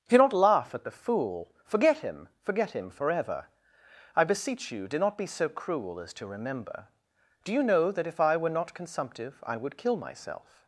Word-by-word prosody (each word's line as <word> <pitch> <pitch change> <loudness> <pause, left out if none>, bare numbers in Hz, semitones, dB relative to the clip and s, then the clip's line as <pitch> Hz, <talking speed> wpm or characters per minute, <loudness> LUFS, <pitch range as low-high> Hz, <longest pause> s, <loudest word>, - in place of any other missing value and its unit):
Do 245 - +9
not 265 -1 +8
laugh 200 +2 +6
at - - -7
the - - -7
fool! 90 - -2
Forget 305 +7 +5
him! - - -9 0.2
Forget 210 0 0
him 95 - -7
forever! - - -2 0.7
I 165 - +8
beseech 200 - -2
you, 100 -5 -7
do 150 - -2
not 205 +1 +2
be 205 - -3
so 175 - -1
cruel 125 - -6
as 90 0 -11
to - - -10
remember! 115 +4 -8 0.6
Do 195 - -5
you 285 +3 +3
know 190 -6 +5
that 170 -4 -3
if 165 0 -7
I 160 +1 +6
were 165 0 0
not 165 +1 -3
consumptive, 135 -7 -8
I 115 0 -3
would 140 +4 -7
kill 245 0 0
myself?" - - -11
170 Hz, 195 wpm, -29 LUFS, 130-210 Hz, 0.7 s, Do